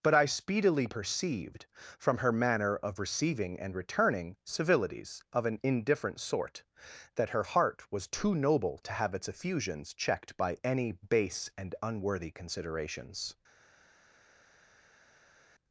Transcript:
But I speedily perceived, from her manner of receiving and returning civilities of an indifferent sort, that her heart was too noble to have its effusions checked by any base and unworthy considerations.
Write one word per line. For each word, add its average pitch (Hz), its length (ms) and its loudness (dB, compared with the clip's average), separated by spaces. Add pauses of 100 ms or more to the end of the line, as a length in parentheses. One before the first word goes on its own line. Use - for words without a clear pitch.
But 156 120 6
I 147 100 8
speedily 175 600 2
perceived, 110 800 -4 (320)
from 123 200 2
her 127 120 4
manner 113 460 2
of 101 240 -4
receiving 101 580 -2
and 95 160 -6
returning 95 680 0
civilities 127 880 0
of 120 120 2
an 113 180 0
indifferent 127 580 0
sort, - 440 -4 (500)
that 113 160 0
her 107 140 2
heart - 460 0
was 101 160 -4
too 208 300 0
noble 135 440 2
to - 120 -10
have 98 220 -2
its 98 160 -6
effusions 95 640 -6
checked - 420 -4
by 90 260 0
any 127 300 0
base - 640 0
and 95 260 -8
unworthy 98 480 -2
considerations. 80 1080 -8 (2250)